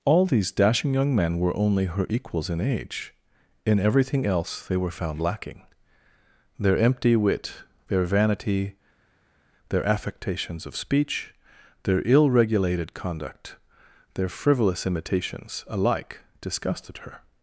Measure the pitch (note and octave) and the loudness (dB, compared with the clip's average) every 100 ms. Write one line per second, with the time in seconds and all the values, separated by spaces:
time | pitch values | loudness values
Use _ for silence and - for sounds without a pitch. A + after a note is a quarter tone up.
0 | - E3 F#3 A#2 F#2+ - G2+ A#2 C#3 C3+ | 4 4 4 2 0 2 2 2 0 0
1 | C#3 B2 E2+ E2+ F2+ - G#2 G2 F#2+ F2+ | 2 2 0 0 0 2 2 2 0 -2
2 | F#2+ B2 - E2+ D#2 E2+ A#2 G#2+ - - | -2 -2 -2 -6 -4 -2 -2 -2 -6 -12
3 | - _ _ _ _ _ - G#2 G#2 C3 | -12 _ _ _ _ _ 0 2 4 2
4 | C3 C3+ G#2 F2+ E2+ - - F#2 F2+ - | 2 0 0 0 -2 -10 -4 -2 -2 -4
5 | E2 D2+ E2 G#2 - - - _ _ _ | -6 -2 -4 -4 -12 -16 -20 _ _ _
6 | _ _ _ _ _ - G2 F#2 A#2 C3 | _ _ _ _ _ -2 2 4 2 2
7 | B2 A2+ G#2 - - - - _ _ F#2+ | 2 4 2 0 -6 -16 -20 _ _ 0
8 | F2 G2 G#2+ G#2 - G2 G2 - _ _ | 2 2 2 0 -2 -2 -2 -8 _ _
9 | _ _ _ _ _ _ _ F#2+ - G#2 | _ _ _ _ _ _ _ -2 0 -2
10 | - - - F2 - E2 D2 - - C#3+ | -4 -8 -6 -6 -8 -10 -10 -12 -2 0
11 | D3 - - _ _ - _ _ - F#2 | 0 -6 -10 _ _ -20 _ _ 0 0
12 | G#2+ C#3 D3 B2 A2 G#2+ F#2 F2 E2 - | 4 4 6 4 4 2 0 -2 -4 -6
13 | F#2 D#2+ C#2+ - - - _ _ _ _ | -6 -6 -8 -12 -20 -20 _ _ _ _
14 | _ - F#2 - D3 C3+ G#2 F2+ F#2+ E2+ | _ -6 -6 0 2 4 2 0 -4 -4
15 | - F#2 - - - - - G2+ G#2 G2+ | -2 -2 -2 -10 -12 -16 -8 -2 -2 -2
16 | - - _ _ F#2+ - - B2+ - - | -8 -20 _ _ -8 -6 -6 -6 -10 -16
17 | - - _ _ | -16 -18 _ _